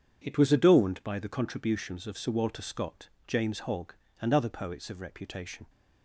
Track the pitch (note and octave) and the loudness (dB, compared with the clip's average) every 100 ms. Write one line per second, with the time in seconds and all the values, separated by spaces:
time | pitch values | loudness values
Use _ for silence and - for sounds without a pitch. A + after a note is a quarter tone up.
0 | _ _ C#3+ C3+ C#3 C#3+ F3 E3 F#2+ F#2 | _ _ -4 2 4 8 8 8 6 -2
1 | - G2+ G2+ - A2+ G#2+ A2+ G#2+ - F2+ | -6 -6 -6 -4 -4 -4 -4 -4 -6 -10
2 | G#2+ - - A2+ A2+ - - - F2 _ | -10 -6 -4 -2 -2 -4 -12 -6 -8 _
3 | - _ - A#2+ A2 G2+ - F#2 E2+ - | -20 _ -4 -2 0 -4 -4 -6 -6 -18
4 | _ _ A#2 C#3+ A#2 - F#2 E2+ - F#2 | _ _ 2 2 2 -6 -8 -8 -10 -10
5 | F2 - F#2+ G2 F2+ - F#2+ _ _ _ | -12 -12 -12 -10 -10 -14 -18 _ _ _